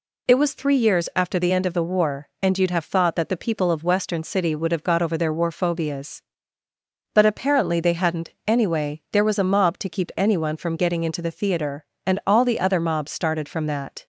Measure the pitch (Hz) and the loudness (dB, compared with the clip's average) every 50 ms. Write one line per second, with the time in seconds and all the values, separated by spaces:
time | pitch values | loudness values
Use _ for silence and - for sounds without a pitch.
0 | _ _ _ _ _ - 247 254 294 285 - - - 277 285 269 226 214 190 175 | _ _ _ _ _ 4 4 4 4 0 -2 -2 0 2 2 4 4 2 2 2
1 | 170 - _ 175 185 - - 180 175 175 185 185 185 180 175 180 165 170 185 185 | -2 -2 _ -2 -2 0 0 0 0 2 2 2 0 0 -2 -2 -2 0 0 0
2 | 170 147 139 139 147 _ _ _ - 190 190 190 185 175 180 170 - _ - 190 | 0 0 -2 -6 -10 _ _ _ -2 0 2 2 0 0 0 -4 -4 _ 0 0
3 | 180 170 - - 160 _ 185 - - 233 220 - 190 175 165 156 156 175 175 190 | 0 2 0 -2 -2 _ -4 -4 -2 -4 -2 0 0 0 0 0 0 0 0 0
4 | - - 175 160 160 - - 190 170 165 156 151 165 160 165 156 _ - 170 170 | -2 -4 -6 -6 -6 -4 -4 -2 0 0 -2 0 0 -2 -2 -2 _ 0 0 0
5 | 170 160 165 151 165 160 156 160 170 170 160 - 180 175 170 170 160 151 143 135 | 0 -2 0 0 0 0 0 0 -2 -2 -2 -2 -2 -2 0 -2 -4 -4 -4 -6
6 | 143 - - - _ _ _ _ _ _ _ _ _ _ _ _ _ _ _ _ | -8 -12 -16 -18 _ _ _ _ _ _ _ _ _ _ _ _ _ _ _ _
7 | _ _ _ 214 208 214 208 - - 277 294 277 190 170 170 170 160 175 170 165 | _ _ _ 4 4 4 2 0 0 2 2 2 2 2 0 2 2 2 0 2
8 | 185 170 170 165 165 - _ _ _ - 226 247 226 180 165 156 151 147 147 156 | 0 0 0 -2 -6 -8 _ _ _ 0 2 2 2 2 0 0 -2 -2 -6 -8
9 | _ _ - 202 208 214 202 - 190 185 196 202 196 175 - _ - 185 - - | _ _ 0 2 2 2 2 0 0 2 2 4 2 2 0 _ -8 -6 -2 -4
10 | 175 - - - 196 214 214 165 160 151 156 - - 170 165 151 175 175 175 165 | -4 -4 -2 0 2 2 2 2 0 -2 -4 -4 -4 -4 -2 0 0 0 0 -2
11 | 165 160 - - 165 165 - - 208 196 185 165 151 147 139 147 _ _ _ _ | -2 -2 -4 -4 -6 -6 -4 -2 -2 0 0 0 -2 -4 -6 -8 _ _ _ _
12 | _ 190 185 - _ - 202 233 254 247 226 - - 190 190 170 170 170 160 156 | _ -2 -2 0 _ 2 2 4 4 2 0 0 0 0 0 0 0 0 -2 -2
13 | 151 - - - - 160 156 156 151 - - 165 156 151 147 143 139 - _ - | -4 -6 -6 -4 -2 -2 -2 -2 -4 -4 -4 -4 -2 -2 -2 -4 -6 -8 _ -16
14 | - | -18